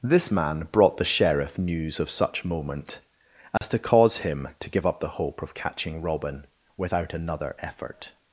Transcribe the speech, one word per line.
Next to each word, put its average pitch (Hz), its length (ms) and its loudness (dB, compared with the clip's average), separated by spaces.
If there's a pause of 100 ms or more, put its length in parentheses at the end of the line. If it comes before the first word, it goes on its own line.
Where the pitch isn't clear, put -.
This 160 280 4
man 80 400 -2
brought 101 260 6
the - 80 0
Sheriff 73 540 2
news 82 400 -4
of 82 100 -2
such - 340 0
moment 73 580 -8 (520)
as - 140 2
to 113 120 0
cause 113 400 6
him 71 280 -4 (140)
to - 80 -10
give 92 180 0
up - 140 -2
the - 140 -6
hope - 260 -6
of - 120 -10
catching - 480 -8
Robin 76 460 -6 (300)
without 90 360 -4
another 82 460 -6
effort. - 540 -12 (200)